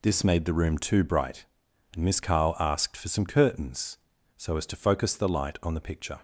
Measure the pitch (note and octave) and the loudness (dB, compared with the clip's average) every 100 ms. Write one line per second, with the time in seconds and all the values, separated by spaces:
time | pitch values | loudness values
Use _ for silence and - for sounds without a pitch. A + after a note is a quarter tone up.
0 | A2 - G2+ F2 E2 E2 E2 D#2 - G#2 | 2 2 4 2 2 2 2 0 2 2
1 | E2 D#2+ C2 - - _ _ _ _ E2+ | 4 0 0 -10 -20 _ _ _ _ -2
2 | F2 F#2 - E2 D#2+ - D#2 D2+ - - | 0 0 2 2 2 0 -2 0 -4 -6
3 | - - G2 D3 C3+ - C#2+ B1+ - - | -6 -2 0 4 4 2 -8 -8 -10 -12
4 | _ _ _ _ - D#2+ - - - G3+ | _ _ _ _ -4 -4 -4 -2 0 2
5 | A#2 - G2 E2 C#2 - E2+ D#2+ - - | 0 -2 -2 -2 -4 -6 -6 -6 -8 -12
6 | - - | -12 -12